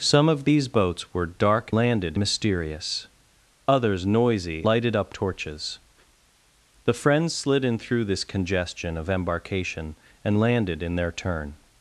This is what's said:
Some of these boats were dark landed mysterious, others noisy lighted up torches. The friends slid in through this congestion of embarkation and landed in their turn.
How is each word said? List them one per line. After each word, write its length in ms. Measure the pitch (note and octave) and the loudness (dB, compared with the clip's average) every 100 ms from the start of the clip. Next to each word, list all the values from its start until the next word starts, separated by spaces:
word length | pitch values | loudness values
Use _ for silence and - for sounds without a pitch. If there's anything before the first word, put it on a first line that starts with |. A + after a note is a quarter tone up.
Some 260 | - D3 D#3 | 6 6 6
of 160 | D3+ | 2
these 220 | C#3 D3+ C3 | 4 2 2
boats 460 | A2+ F#2 E2+ - | 2 2 0 -6
were 140 | F#2 E2+ | -4 -4
dark 420 | E2+ G#2 A2 - | 0 2 2 2
landed 440 | G#2+ A#2+ A2+ F2 E2 | 0 2 0 0 -2
mysterious, 880 | G2+ - A2 F2+ D#2+ D#2 - - - _ _ _ _ _ - | -2 0 0 0 -4 -8 -8 -8 -10 _ _ _ _ _ 2
others 380 | C3+ A#2 F#2+ | 2 2 0
noisy 600 | F#2+ A2 A#2+ G#2+ F2 D#2 | 2 4 4 2 -2 -2
lighted 320 | G#2+ A#2 A#2 G#2+ | 2 2 2 0
up 180 | F#2+ | -2
torches. 680 | - G2 F2 - D#2 - - _ _ _ _ _ _ _ _ _ _ | -4 -4 -4 -10 -10 -12 -12 _ _ _ _ _ _ _ _ _ _
The 100 | - | -4
friends 400 | A#2+ D3 D3 E3 | 0 2 2 0
slid 300 | - C#3+ C#3 | -2 0 0
in 160 | C3 A2+ | 2 -2
through 240 | - A#2+ | -2 -2
this 200 | G#2+ F#2+ | 0 -4
congestion 720 | - G2+ F2+ F#2 F2 - E2+ E2 | -2 -4 0 -2 -2 -6 -6 -4
of 140 | D#2+ | -2
embarkation 840 | F#2 F2 E2+ - G2 F2 - D#2+ D#2 _ _ | -2 -2 -4 -4 -4 -4 -8 -10 -12 _ _
and 160 | G#2 G#2 | 0 2
landed 440 | A2+ A#2+ F#2+ D#2+ | 4 2 0 -4
in 100 | E2+ | -2
their 160 | F2 E2+ | -2 -2
turn. 460 | - F#2+ E2 D2 D2 _ _ | -4 -6 -4 -6 -12 _ _